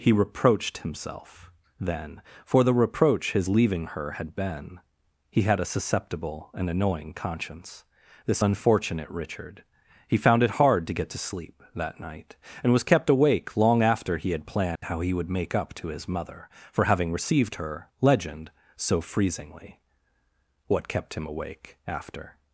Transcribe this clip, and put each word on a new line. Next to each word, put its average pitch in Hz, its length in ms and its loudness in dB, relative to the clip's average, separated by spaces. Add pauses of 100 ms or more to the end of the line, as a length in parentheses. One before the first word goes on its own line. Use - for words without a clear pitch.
He 123 80 6
reproached 104 680 2
himself, - 720 -12 (280)
then, 80 440 -6 (200)
for 131 200 4
the 127 100 4
reproach 120 600 4
his 92 180 2
leaving 98 400 2
her 73 240 -8
had - 240 -8
been; 87 440 -8 (520)
he 113 100 2
had 98 180 2
a 90 60 -2
susceptible 78 880 -4
and 87 160 -4
annoying 87 440 -2
conscience, - 720 -10 (440)
this 107 160 2
unfortunate 101 680 2
Richard. 82 540 -12 (460)
He 107 160 -2
found 117 180 6
it 107 160 0
hard 110 300 4
to 95 40 -6
get 82 180 -4
to - 80 -10
sleep, - 440 -12 (140)
that 80 240 -6
night; 80 340 -14 (260)
and 123 120 4
was 123 100 4
kept - 260 4
awake 135 460 2
long 113 280 4
after 110 340 0
he 87 140 -4
had 78 160 -6
planned 90 440 -4
how 82 80 -4
he 90 140 -2
would 87 180 -4
make 92 240 -4
up 85 200 -4
to - 120 -10
his 73 220 -8
mother - 400 -8 (240)
for 107 100 2
having 90 300 2
received 120 420 0
her 78 340 -10 (120)
"legend" 87 500 0 (240)
so - 260 -2
freezingly. - 800 -6 (880)
What 90 220 0
kept - 260 -6
him 80 100 -6
awake, 78 640 -12
after - 500 -10 (160)